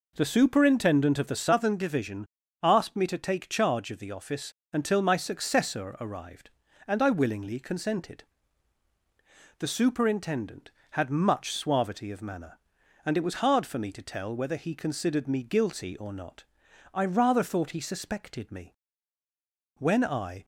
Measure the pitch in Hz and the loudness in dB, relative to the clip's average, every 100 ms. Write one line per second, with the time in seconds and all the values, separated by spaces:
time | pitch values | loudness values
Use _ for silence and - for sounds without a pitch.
0 | _ - 147 226 269 285 285 262 185 147 | _ -2 2 6 6 8 6 6 6 6
1 | 147 139 139 139 - 233 226 202 185 143 | 6 2 0 -2 2 4 4 0 -2 -2
2 | 107 98 104 _ _ _ 170 208 - 208 | -4 -10 -12 _ _ _ 4 4 4 -2
3 | 185 175 - 190 - - 208 117 101 104 | -2 -2 -4 -4 -4 0 0 0 -4 -12
4 | 101 98 - 143 - _ _ 151 147 202 | -10 -12 -8 -8 -8 _ _ -4 2 2
5 | 190 180 - 180 - 262 - 110 95 - | 4 2 0 -6 0 0 0 -8 -10 -10
6 | 113 95 85 87 - _ _ _ - 208 | -10 -10 -12 -18 -20 _ _ _ -4 2
7 | 277 185 127 104 101 123 - 180 - 220 | 2 4 2 0 -6 -8 -6 -6 -4 -4
8 | - - _ _ _ _ _ _ _ _ | -6 -18 _ _ _ _ _ _ _ _
9 | _ _ _ _ - _ 147 - 247 240 | _ _ _ _ -20 _ -6 2 2 4
10 | 226 208 - 139 101 92 - _ _ - | 2 2 -2 -4 -4 -10 -20 _ _ -4
11 | 139 147 190 147 - - 151 139 107 101 | 0 2 2 2 -2 -6 0 2 2 -4
12 | 104 98 107 92 82 - _ _ _ _ | -10 -8 -10 -10 -14 -20 _ _ _ _
13 | 156 156 170 - 254 269 - 131 101 101 | -2 0 -2 0 2 2 0 -6 -6 -8
14 | - 104 98 120 135 160 165 156 156 147 | -10 -8 -6 -4 -4 -4 -6 -6 -6 -2
15 | 175 147 131 135 117 208 214 - 92 - | -2 -2 -2 -4 0 0 0 -4 -10 -8
16 | 104 98 87 - _ _ _ - - 185 | -10 -10 -12 -16 _ _ _ -20 -10 -4
17 | 190 185 247 240 196 185 156 165 - 170 | 0 2 4 4 2 -2 -2 -6 -6 -8
18 | - 208 - - 104 95 87 _ _ _ | -8 -10 -8 -12 -10 -12 -14 _ _ _
19 | _ _ _ _ _ _ _ _ 139 226 | _ _ _ _ _ _ _ _ 2 2
20 | 254 131 92 92 | 2 -2 -4 -10